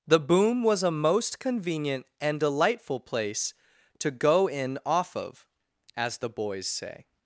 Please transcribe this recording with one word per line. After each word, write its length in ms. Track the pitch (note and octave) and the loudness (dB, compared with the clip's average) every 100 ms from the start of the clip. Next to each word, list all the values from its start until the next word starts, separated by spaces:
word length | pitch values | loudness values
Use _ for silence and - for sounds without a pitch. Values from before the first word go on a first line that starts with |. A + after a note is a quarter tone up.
| - | 4
The 120 | D#3+ | 2
boom 440 | C3+ F3+ G#3+ B3 | 6 4 4 2
was 180 | A3+ G3+ | 2 2
a 100 | F3+ | 0
most 480 | D#3 D#3 G3+ - - | 2 2 2 -2 -6
convenient 640 | C4 A#3+ F3 D#3+ D3 C3+ - _ | -4 -4 -4 -4 -2 -4 -8 _
and 200 | D3 D3+ | -4 0
delightful 600 | D3 C#3+ F3+ A#3+ - C3 | 0 2 0 0 -6 -8
place 540 | - A#2+ G#2 G#2+ - _ _ _ _ _ | -4 -4 -2 -4 -6 _ _ _ _ _
'to 120 | D3+ | -6
go 360 | B2+ D3+ F3 F#3+ | 2 4 4 2
in 320 | C#3 C3 C3+ | 0 -4 -4
off 320 | - E3 F3 | -2 -2 -2
of,' 320 | G#2+ F2+ - _ _ _ _ - | -8 -10 -12 _ _ _ _ -14
as 220 | - A#2+ - | -6 -6 -4
the 120 | A#2+ | -8
boys 380 | A2 G#2 G2 F#2 | -4 -6 -4 -6
say. 380 | - F#2 E2 _ _ | -8 -10 -14 _ _